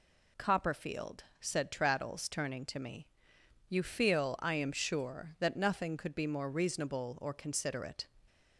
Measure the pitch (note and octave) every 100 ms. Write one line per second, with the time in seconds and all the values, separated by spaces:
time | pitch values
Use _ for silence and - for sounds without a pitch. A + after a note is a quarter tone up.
0 | _ _ _ - - F#3+ F3 - - -
1 | - - - _ - D#3+ C#3+ - D3 C3+
2 | A#2 - - - C#3+ C3 C#3 C#3+ B2+ A2+
3 | - _ _ - - - - F#3 F3+ -
4 | A3+ E3 C3+ B2 E3+ D#3 C#3 C#3 - D#3
5 | B2+ C#3+ D#3+ D#3+ E3 E3 G3+ F#3+ E3+ D#3+
6 | E3 D3 D3+ D3 C#3 D3 F3+ - C#3+ C3+
7 | B2 B2+ C#3+ C#3 D3+ C#3+ D3 B2 - -
8 | - - - _ _